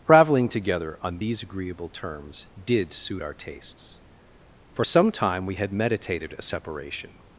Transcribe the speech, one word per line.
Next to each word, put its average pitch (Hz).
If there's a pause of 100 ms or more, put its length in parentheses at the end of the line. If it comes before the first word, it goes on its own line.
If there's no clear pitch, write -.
Traveling 156
together 87
on 87
these 107
agreeable 90
terms 73 (120)
did 98
suit 92
our 73
tastes; - (720)
for 113
some 185
time 92
we 95
had 98
meditated 98
a -
separation. - (200)